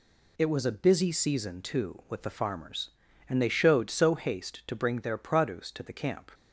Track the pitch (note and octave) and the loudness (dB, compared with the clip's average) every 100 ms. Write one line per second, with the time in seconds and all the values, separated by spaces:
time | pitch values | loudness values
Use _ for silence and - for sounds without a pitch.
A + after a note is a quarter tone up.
0 | _ _ _ - D#3 D3 B2 G#2 F3+ F3+ | _ _ _ -2 0 2 0 4 4 6
1 | F3+ D#3+ D3+ C#3 G#2 F2 - C#3+ F#2+ - | 2 0 0 0 -4 -8 -4 -2 -2 -8
2 | _ A2 G#2 - G#2+ F2+ C#2+ - - _ | _ -8 -8 -4 -4 -4 -8 -10 -12 _
3 | _ _ - C3 A#2 - E3 C#3 G#2+ - | _ _ -4 0 0 4 6 6 2 2
4 | D#3+ D#3+ C#3+ F#2+ - - - A2+ A#2+ A#2+ | 2 2 -4 -6 -8 -14 -10 -4 -2 -2
5 | A#2 A2 - D#3+ C#3 F2 - - - - | -4 -6 0 0 0 -4 -12 -12 -14 -6
6 | C#3 F#2+ - - _ | -6 -6 -14 -20 _